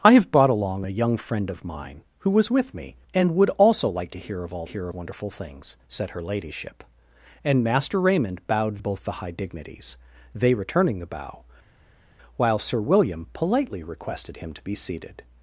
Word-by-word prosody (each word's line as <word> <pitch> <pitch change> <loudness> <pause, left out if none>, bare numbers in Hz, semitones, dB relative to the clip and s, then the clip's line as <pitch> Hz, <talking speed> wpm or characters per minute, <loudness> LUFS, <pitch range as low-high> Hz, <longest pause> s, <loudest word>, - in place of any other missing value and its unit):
"I 210 +2 +12
have 250 -7 +8
brought 135 -3 +8
along 100 -5 -1
a 95 +2 -6
young 115 -1 +2
friend 105 -3 -4
of 90 -1 -9
mine, 70 -2 -11 0.2
who 195 - +1
was 215 +2 +4
with 260 0 +1
me, - - -12 0.2
and 180 -2 +3
would 195 +1 +6
also 210 - +6
like 90 -2 -6
to 90 - -11
hear 90 -1 -8
of 85 +1 -10
all 85 -2 -7
hear 90 +2 -8
wonderful 90 +3 -9
things," 70 -5 -7
said 65 - -1
her 85 - -8
ladyship; 85 -4 -7 0.6
and 135 -4 +3
Master 135 - +1
Raymond 145 - +1
bowed 110 -1 0
both 100 -1 -5
the - - -6
high 90 -2 -8
dignities, 85 -8 -7 0.4
they 125 0 +4
returning 120 - +1
the 85 - -10
bow, - - -12 1.0
while 115 -3 +3
Sir 115 +3 +2
William 125 - +2
politely 205 - -1
requested 80 0 -7
him 80 -2 -11
to - - -16
be 100 - -6
seated. 90 -5 -1
105 Hz, 185 wpm, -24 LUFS, -, 1.0 s, I